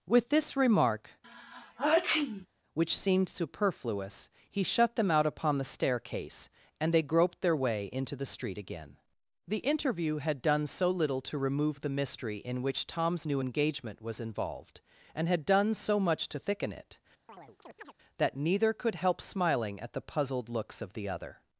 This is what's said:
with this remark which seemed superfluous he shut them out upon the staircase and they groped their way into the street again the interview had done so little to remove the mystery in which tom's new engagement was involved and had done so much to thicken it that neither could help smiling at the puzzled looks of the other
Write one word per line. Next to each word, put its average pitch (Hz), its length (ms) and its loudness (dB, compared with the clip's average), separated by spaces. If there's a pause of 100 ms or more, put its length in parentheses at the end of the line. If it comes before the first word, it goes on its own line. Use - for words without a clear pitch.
with 233 220 4
this 302 280 2
remark 170 540 4 (1600)
which 160 240 0
seemed 185 320 2
superfluous 104 1000 -4 (200)
he 202 140 0
shut - 340 2
them 202 120 2
out 156 160 6
upon 147 320 0
the 135 60 0
staircase 120 840 -4 (320)
and 165 120 2
they 165 80 6
groped 165 380 2
their 170 160 2
way 113 380 0
into 131 240 -4
the 135 80 -4
street 98 320 -6
again 82 400 -10 (500)
the 202 120 -2
interview 170 580 -2
had 143 240 -2
done 151 260 2
so 180 220 0
little 143 320 0
to - 160 -6
remove 139 420 0
the 143 100 -4
mystery 135 480 -4
in 123 240 -4
which 135 260 -2
tom's 170 380 -2
new 143 160 0
engagement 131 640 -2
was 113 200 -6
involved 98 600 -6 (320)
and 165 140 -2
had 170 180 0
done 202 300 4
so 208 240 0
much 180 300 0
to 135 100 -6
thicken 131 360 -4
it - 280 -14 (1160)
that 147 220 0
neither 185 340 2
could 214 240 -4
help 180 240 0
smiling 123 640 0
at - 100 -10
the - 100 -4
puzzled 127 460 -2
looks 117 340 -4
of 95 120 -8
the 98 160 -4
other 85 320 -8 (180)